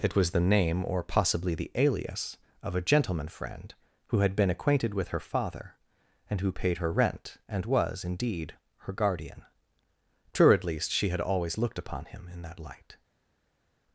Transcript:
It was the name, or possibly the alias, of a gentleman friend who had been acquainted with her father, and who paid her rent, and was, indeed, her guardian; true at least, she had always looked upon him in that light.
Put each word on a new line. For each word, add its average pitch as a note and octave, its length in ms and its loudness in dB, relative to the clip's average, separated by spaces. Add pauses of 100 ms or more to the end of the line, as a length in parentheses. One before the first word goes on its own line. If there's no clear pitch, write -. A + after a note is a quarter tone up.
It G2 140 0
was F2+ 160 4
the F2+ 80 2
name, F2+ 440 4
or F2 200 -2
possibly F#2 500 0
the E2 220 -4
alias, A#2 640 -2 (260)
of F2+ 120 -4
a F#2 60 2
gentleman F2+ 460 2
friend B1 460 -10 (340)
who A2 120 2
had G2 160 2
been G2+ 140 4
acquainted A#2 440 0
with G2 160 -2
her E2 100 -2
father, - 560 -6 (540)
and G2 120 0
who G2 100 2
paid F2+ 280 0
her E2 120 0
rent, - 460 -2 (100)
and G2 180 -2
was, F#2 380 0
indeed, F2+ 520 -4 (240)
her - 140 -8
guardian; F#2 500 -2 (920)
true D3+ 200 8
at F#2 100 4
least, E2 280 -4
she - 180 0
had F2+ 120 0
always F2+ 360 -2
looked A2+ 200 -2
upon C#2+ 280 -6
him - 280 -14
in F2 80 -10
that E2 180 -12
light. - 380 -14 (960)